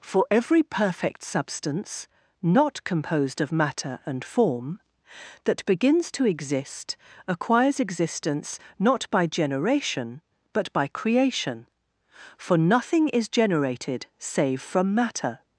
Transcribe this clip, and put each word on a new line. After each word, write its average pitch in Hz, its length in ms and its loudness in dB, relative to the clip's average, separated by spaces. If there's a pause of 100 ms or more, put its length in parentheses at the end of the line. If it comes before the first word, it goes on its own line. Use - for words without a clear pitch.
For - 280 2
every 240 340 4
perfect - 580 -2
substance, - 840 -6 (340)
not 233 420 2
composed 147 560 -2
of 151 120 -2
matter 147 540 -2
and 131 180 -6
form, 151 560 0 (640)
that - 220 -2
begins 277 460 4
to 262 140 0
exist, 143 680 -4 (320)
acquires 233 500 2
existence 165 800 -4 (200)
not 226 320 2
by 180 160 2
generation, 147 960 -2 (320)
but 196 180 -2
by 143 160 0
creation: 220 760 0 (720)
for - 180 2
nothing 240 520 4
is 233 200 0
generated 143 760 0 (100)
save 135 460 -2
from 190 320 0
matter. 214 460 -2 (200)